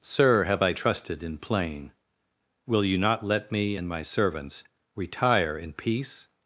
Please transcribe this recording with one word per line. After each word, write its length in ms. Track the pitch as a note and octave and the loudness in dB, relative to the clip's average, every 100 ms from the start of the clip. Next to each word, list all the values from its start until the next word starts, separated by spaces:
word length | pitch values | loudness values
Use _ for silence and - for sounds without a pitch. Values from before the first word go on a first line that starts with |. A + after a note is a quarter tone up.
Sir, 420 | - - C3+ A2 | -4 4 6 6
have 180 | F2+ G2 | 4 2
I 100 | F#2+ | 2
trusted 540 | E2+ - F#2 - D#2 | 2 0 -2 -6 -8
in 140 | E2 D2+ | -8 -10
plain? 520 | - G2+ E2+ D2 C#2+ _ _ _ _ _ _ _ | -4 -2 -2 -6 -14 _ _ _ _ _ _ _
Will 200 | - G#2+ | 0 2
you 120 | G2+ F#2 | 2 2
not 280 | G#2 A2+ | 2 0
let 260 | G2+ G#2 - | 0 -2 0
me 240 | G#2+ G#2 | -2 -2
and 160 | G2 F2 | -2 -4
my 140 | E2 | -6
servants 600 | D#2 - G2 D#2 C#2 - - _ _ | -4 2 2 0 -10 -14 -20 _ _
retire 640 | - E2+ - B2+ A2+ D#2+ D#2 | -10 -8 -2 2 4 2 -4
in 160 | E2 | -10
peace? 540 | - A2+ A2+ C#3 - - _ | -6 -4 -2 -4 -12 -20 _